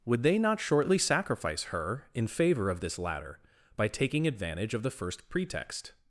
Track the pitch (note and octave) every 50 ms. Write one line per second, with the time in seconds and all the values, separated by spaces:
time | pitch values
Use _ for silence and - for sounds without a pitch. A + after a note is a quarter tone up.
0 | _ A#2 A#2+ A#2+ A#2+ D3+ F#3 A3 A3+ G#3+ G#3+ G#3 - - D3+ D3 D3 - F#3+ F#3
1 | - - F#3+ E3 G3 - A#2 - - D#2+ D#2 D#2+ - - - F2 D#2 E2+ A2+ C#3
2 | - - _ A#2+ A2+ A2 - - E3 F3 E3+ B2 G2 G2 F2+ E2+ E2+ E2+ - -
3 | F2 F2 D#2+ D2 D2 - - - - _ _ _ _ _ - - G#2+ G#2+ - -
4 | C3+ C3+ - D3+ D#3+ D#3+ C3 G2 F2+ E2 D#2+ F2 G#2 A2 - A2 G#2+ F2 - -
5 | F#2 F2+ - - - _ - F3+ F#3 - - D#2 - - - - - - - _
6 | _ _